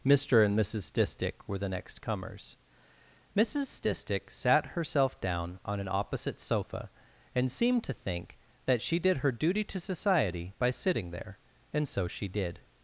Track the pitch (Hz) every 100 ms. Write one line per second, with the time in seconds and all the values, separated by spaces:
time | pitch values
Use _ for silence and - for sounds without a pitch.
0 | 135 139 - 117 104 104 104 110 - -
1 | 101 - 92 - - 98 95 92 - -
2 | - 101 92 98 - - _ _ _ -
3 | - - _ 196 226 285 277 - - -
4 | - 98 - - 127 147 - - 160 147
5 | 135 - 95 87 85 92 - 101 98 95
6 | 104 - 139 - - 110 - 95 - _
7 | - _ _ 127 127 - 240 247 - -
8 | - 87 - - _ _ - 123 - 170
9 | 180 156 139 117 156 190 208 185 - 180
10 | 208 175 101 85 90 - 123 - 190 147
11 | 87 87 101 - _ _ _ 151 151 -
12 | 87 - 98 104 90 90 - _